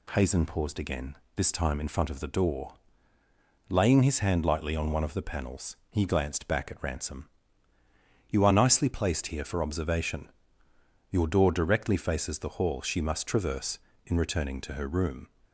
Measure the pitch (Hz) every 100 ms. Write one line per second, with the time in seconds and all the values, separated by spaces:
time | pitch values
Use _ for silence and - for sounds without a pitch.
0 | - 110 98 92 78 - 76 - 73 65
1 | 65 69 _ - 92 - 82 73 76 -
2 | 76 69 73 92 87 67 65 - _ _
3 | _ _ _ _ _ _ _ 90 107 135
4 | 131 - 101 87 80 76 76 78 78 78
5 | 78 - - 78 64 65 - - _ 107
6 | 95 82 71 - - 73 - - 69 64
7 | - 69 73 _ _ _ _ _ _ _
8 | _ _ _ 104 101 98 127 - 139 -
9 | 101 80 - 76 73 87 78 80 80 82
10 | - 76 - _ _ _ _ _ _ _
11 | _ 92 80 98 95 82 82 107 - 98
12 | - 78 - 73 80 - 90 65 - 90
13 | 78 76 - 117 87 67 - - _ _
14 | - 85 80 82 71 67 - 69 69 87
15 | 90 64 71 _ _